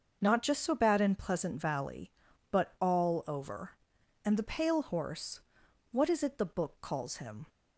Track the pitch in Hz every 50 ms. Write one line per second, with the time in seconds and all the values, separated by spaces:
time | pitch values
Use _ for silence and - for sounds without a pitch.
0 | _ _ _ _ 202 202 226 233 - - 294 - - - 311 - 233 220 208 208
1 | 208 202 190 - - - 185 175 - 180 - 156 170 156 151 139 139 139 - -
2 | - - _ _ _ _ _ _ _ _ - 190 - - - _ 185 185 180 180
3 | 175 175 170 160 - - 147 139 139 147 101 - 180 - - _ _ _ _ _
4 | _ _ _ _ _ 208 214 202 214 - - - 320 320 330 311 277 - 185 165
5 | 143 - 156 - - - - - _ _ _ _ _ _ _ _ _ _ - 240
6 | 302 320 349 - 294 277 - - 208 160 - 190 165 - - _ - - 160 135
7 | 120 123 - - 131 113 107 107 156 - _ _ _ _ _